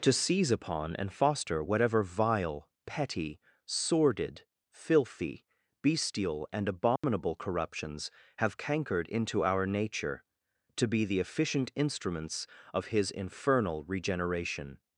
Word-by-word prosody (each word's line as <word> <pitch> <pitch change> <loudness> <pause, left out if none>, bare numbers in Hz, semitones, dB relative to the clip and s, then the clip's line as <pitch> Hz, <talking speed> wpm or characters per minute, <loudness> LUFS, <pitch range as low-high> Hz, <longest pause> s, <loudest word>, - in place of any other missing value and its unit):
To 135 - +7
seize 175 +8 +4
upon 80 -1 -1
and 100 +1 -4
foster 135 - +2
whatever 110 +5 +3
vile, 90 -5 0 0.2
petty, 75 -1 -4 0.3
sordid, 155 -6 +2 0.3
filthy, - - +1 0.4
bestial, 105 - +1
and 105 -1 -1
abominable 115 - +1
corruptions 75 -1 -4 0.3
have - - 0
cankered 145 - -1
into 115 0 0
our 95 +1 +3
nature, 105 +2 -2 0.5
to - - +3
be 110 -1 +2
the 100 -3 +1
efficient 140 +4 0
instruments 95 - -2 0.3
of - - -1
his 105 -4 +2
infernal 100 - +1
regeneration! 90 -5 -3
100 Hz, 110 wpm, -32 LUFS, 85-120 Hz, 0.5 s, To